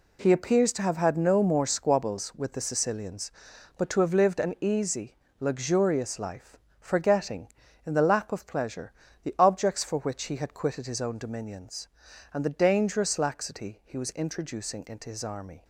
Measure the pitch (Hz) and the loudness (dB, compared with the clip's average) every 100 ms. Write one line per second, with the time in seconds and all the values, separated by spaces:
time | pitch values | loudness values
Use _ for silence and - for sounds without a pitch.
0 | _ _ 190 180 - 240 240 - 196 165 | _ _ 4 4 4 4 4 2 -2 2
1 | 170 156 170 196 196 151 139 - 151 139 | 2 4 4 4 4 2 2 0 2 2
2 | 113 101 - - 135 131 - 123 127 107 | 2 -6 -8 -6 -6 -4 -6 -4 -4 -4
3 | 101 101 - - - - - - 180 - | -8 -8 -12 -12 -20 -20 -20 -6 0 2
4 | 180 185 196 180 175 - 196 214 202 123 | 2 4 4 2 -4 -2 0 0 -2 -4
5 | 110 _ _ _ 135 131 127 180 196 143 | -8 _ _ _ -2 -2 2 4 4 2
6 | 123 - 98 95 - - _ _ - - | -2 -6 -8 -8 -18 -20 _ _ -2 0
7 | 185 202 - 95 98 _ _ _ - 151 | 4 2 0 -10 -12 _ _ _ -2 4
8 | 160 208 208 196 - 156 117 92 85 _ | 4 4 0 -8 -4 -4 -4 -8 -16 _
9 | - _ 143 - 185 190 196 - - 151 | -20 _ -8 4 4 6 0 0 -4 -4
10 | 139 123 - 135 156 - 147 131 127 120 | -4 -6 -8 -6 -8 -4 -4 -4 -8 -6
11 | 120 117 113 113 110 98 92 - - _ | -6 -6 -8 -8 -8 -12 -14 -16 -16 _
12 | - - - 143 143 143 180 202 208 214 | -20 -20 -10 -4 -4 4 4 4 2 0
13 | 196 - 143 - - - 101 107 _ 131 | -2 0 -2 -4 -12 -10 -12 -12 _ -8
14 | 127 - 160 - 160 113 - 104 101 110 | -8 -6 -6 -4 -8 -8 -8 -10 -12 -14
15 | - 110 110 104 95 - | -12 -8 -8 -8 -10 -16